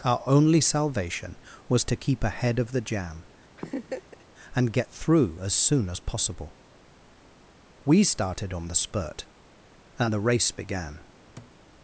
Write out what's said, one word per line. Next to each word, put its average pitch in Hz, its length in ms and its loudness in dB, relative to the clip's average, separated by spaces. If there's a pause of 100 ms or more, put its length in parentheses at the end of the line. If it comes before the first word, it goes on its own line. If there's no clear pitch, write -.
Our 120 220 2
only 156 360 6
salvation 101 760 -2 (300)
was 123 180 2
to 120 100 0
keep - 280 0
ahead 117 360 0
of 117 120 -2
the 131 100 0
jam, 90 460 -8 (1300)
and 120 180 2
get 123 180 -2
through 120 480 2
as 95 140 -4
soon 123 360 0
as 87 100 -6
possible. - 560 -6 (1300)
We 170 180 8
started 95 500 -2
on 85 160 -6
the 87 60 -8
spurt; - 520 -4 (720)
and 117 140 0
the 104 80 0
race 117 300 2
began. 90 540 -8 (800)